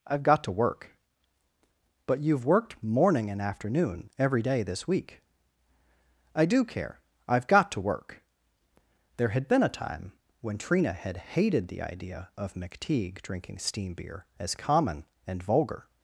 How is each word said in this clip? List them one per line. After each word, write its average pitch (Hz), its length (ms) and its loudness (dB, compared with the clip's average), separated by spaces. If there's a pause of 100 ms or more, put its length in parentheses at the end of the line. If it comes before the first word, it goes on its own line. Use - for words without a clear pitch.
"I've 143 160 -2
got 151 220 6
to - 60 -2
work." 101 460 0 (1080)
"But 139 140 0
you've 147 260 0
worked 196 380 2
morning 120 460 4
and 101 120 -4
afternoon 107 760 -2
every 131 240 2
day 123 220 0
this 90 240 -4
week." - 340 -4 (1120)
"I 160 120 4
do 233 200 2
care, - 360 -8 (260)
I've 123 200 2
got 196 260 6
to 113 60 -4
work." - 440 -4 (960)
There 120 100 2
had 131 200 -2
been 254 140 4
a 165 60 4
time - 460 -8 (260)
when 107 160 -4
Trina 165 380 2
had 90 240 -8
hated 156 500 0
the 90 140 -8
idea 90 560 -10
of 101 160 -6
McTeague 92 680 -4
drinking 95 380 -10
steam 95 360 -6
beer 87 320 -12 (120)
as - 160 -6
common 135 500 0 (220)
and 92 160 -6
vulgar. 113 480 0 (140)